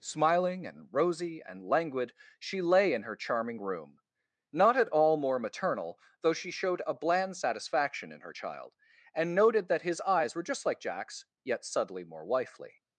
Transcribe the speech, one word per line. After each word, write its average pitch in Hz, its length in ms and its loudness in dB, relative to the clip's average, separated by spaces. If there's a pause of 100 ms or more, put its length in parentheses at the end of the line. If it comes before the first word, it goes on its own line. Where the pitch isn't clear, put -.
Smiling 175 600 2
and 78 260 -14
rosy 165 520 0
and 95 200 -14
languid, 127 480 0 (280)
she - 200 -6
lay 185 320 4
in 113 120 0
her 110 120 -8
charming 117 460 -4
room, 82 380 -6 (520)
not 202 240 4
at 254 140 2
all 156 260 6
more 135 220 0
maternal, 110 640 -4 (220)
though 165 120 4
she 180 160 -6
showed 180 380 -2
a 156 60 -2
bland 180 440 0
satisfaction 123 720 -2
in 76 100 -16
her 85 120 -14
child 71 440 -10 (380)
and 170 220 0
noted 214 320 4
that 165 140 2
his - 200 -2
eyes 165 320 2
were 170 100 -6
just - 220 -6
like 135 140 0
Jack's, - 460 -6 (180)
yet 120 220 -2
subtly 92 400 -4
more 80 180 -14
wifely. 104 580 -4 (160)